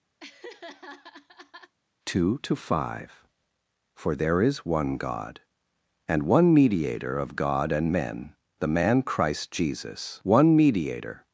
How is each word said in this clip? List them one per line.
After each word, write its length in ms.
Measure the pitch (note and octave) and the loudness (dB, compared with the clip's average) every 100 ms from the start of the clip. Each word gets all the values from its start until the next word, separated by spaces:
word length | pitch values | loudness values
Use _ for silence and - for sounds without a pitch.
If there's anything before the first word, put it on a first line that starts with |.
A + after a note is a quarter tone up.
| _ _ D#4+ _ A#4+ G4 E4+ D4 E4+ F4+ E4+ D#4 _ - C#4 F4 - _ _ _ | _ _ -20 _ -20 -18 -20 -18 -20 -20 -20 -20 _ -20 -20 -20 -20 _ _ _
Two 360 | - G#2 F2 C3 | -6 0 0 -2
to 140 | - D3 | -6 -8
five. 560 | - E2 B1+ A1 - - _ _ _ _ _ _ _ | -2 -2 -2 -10 -16 -20 _ _ _ _ _ _ _
For 220 | _ F2+ C#2+ | _ -6 -2
there 260 | D#2 F2 | 0 2
is 240 | A#2+ C#3 - | 2 0 -4
one 300 | D#2+ C#2 C2+ | -2 -2 -4
God: 440 | C2+ A1 G#1+ - _ _ _ _ _ _ - | -6 -8 -10 -16 _ _ _ _ _ _ -2
and 140 | D#2 | -2
one 320 | D2 C3 F3 | 4 4 6
mediator 640 | D#3 C3 F#2+ C#2 A1+ B1 C#2 | 6 6 2 -2 -4 -6 -6
of 180 | C2 - | -6 -4
God 360 | C#2+ C#2 D#2 | -2 0 0
and 200 | D#2 E2 | 0 0
men, 420 | F2 B1 A1+ D2 _ _ _ | 0 -2 -10 -14 _ _ _
the 100 | D#2 | -2
man 340 | E2 F2 B2+ | 0 2 2
Christ 500 | B2 - D#2+ D2 - | 0 -2 -2 -2 -8
Jesus: 680 | - D#2+ B1 G#1+ - - - | -4 -4 -4 -12 -14 -16 -8
One 320 | F2+ A2+ D#3+ D#3 | 2 6 6 6
mediator. 680 | D3+ G2+ C#2+ A#1+ A1+ A1 _ | 4 2 -4 -6 -10 -14 _